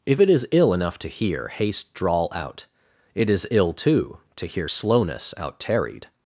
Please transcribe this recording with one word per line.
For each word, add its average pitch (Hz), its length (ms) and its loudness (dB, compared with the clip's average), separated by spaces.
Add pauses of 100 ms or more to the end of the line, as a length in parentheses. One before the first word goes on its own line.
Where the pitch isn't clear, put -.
If 139 160 2
it 190 100 6
is 139 220 4
ill 160 200 4
enough 87 280 0
to - 80 -10
hear 80 400 -4
haste - 460 -4
drawl 85 380 0
out, 78 340 -10 (480)
it 110 140 2
is 101 220 0
ill, 92 240 4
too, - 460 0 (160)
to 90 100 -10
hear 82 220 -6
slowness 104 720 0
out 73 220 -10
tarried. 69 480 -2 (180)